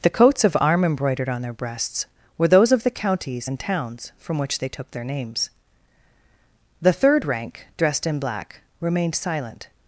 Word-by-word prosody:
The 175 - +6
coats 245 +7 +6
of 205 -5 +4
arm 170 +4 +4
embroidered 135 -5 0
on 125 -1 -3
their 120 -1 -7
breasts 115 0 -4 0.3
were 165 - +4
those 190 +8 +7
of 255 -3 +4
the 250 - +2
counties 140 - -3
and 135 0 -5
towns 125 -12 -5
from 165 -3 -5
which 140 -1 -2
they 130 - -4
took 135 0 -12
their 120 -1 -8
names. 125 -4 -3 1.3
The 185 +2 +6
third 285 - +4
rank, 115 -3 -5
dressed 155 -1 +1
in 150 -3 -1
black, 115 -10 -7 0.2
remained 170 -1 -1
silent. 150 - -5
145 Hz, 175 wpm, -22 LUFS, 125-180 Hz, 1.3 s, those